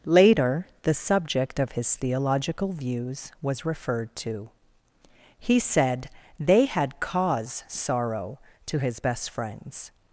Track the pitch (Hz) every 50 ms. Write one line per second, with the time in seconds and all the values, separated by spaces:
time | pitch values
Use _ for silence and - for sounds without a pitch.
0 | - 156 165 180 190 220 226 156 131 123 131 160 185 - _ _ - 160 156 -
1 | - - 196 196 170 147 - 131 131 - - - 135 - - - 120 - - -
2 | - 127 123 131 139 135 135 139 135 - 160 - 196 190 185 156 135 123 123 120
3 | 120 127 135 - - - - _ - 139 139 - - 160 160 - - - 123 117
4 | 117 113 _ - - 117 110 101 104 110 _ _ _ _ _ _ _ _ _ _
5 | _ _ _ _ - - _ _ - - 240 247 - - - 165 135 131 127 131
6 | 127 - - - - - - - 147 151 185 220 277 262 - 180 143 135 - -
7 | - - - 185 185 180 143 117 110 123 - - - - - - - - 131 123
8 | 120 117 110 107 90 92 131 - - - _ _ - - - 147 131 127 117 -
9 | - 127 120 - - - - - 117 107 107 - - 135 - - - - _ _
10 | _ _